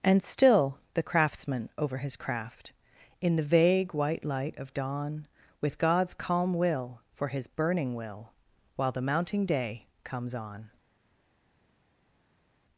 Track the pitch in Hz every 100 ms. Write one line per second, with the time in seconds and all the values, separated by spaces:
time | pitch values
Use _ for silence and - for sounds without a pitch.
0 | 196 190 - - 262 208 139 - _ -
1 | - 170 156 - - 127 110 - 147 131
2 | 139 - - 120 110 - - _ _ _
3 | - _ 175 165 147 165 175 190 185 151
4 | 147 160 151 135 143 - 135 - 135 143
5 | 147 151 147 _ _ _ 151 - 165 175
6 | 185 - - 175 180 175 175 143 127 120
7 | _ - 143 139 123 - 160 185 131 120
8 | 113 101 113 _ _ _ _ - 131 127
9 | 131 147 175 202 190 143 117 117 _ _
10 | - 127 120 120 107 101 107 _ _ _
11 | _ _ _ _ _ _ _ _ _ _
12 | _ _ _ _ _ _ _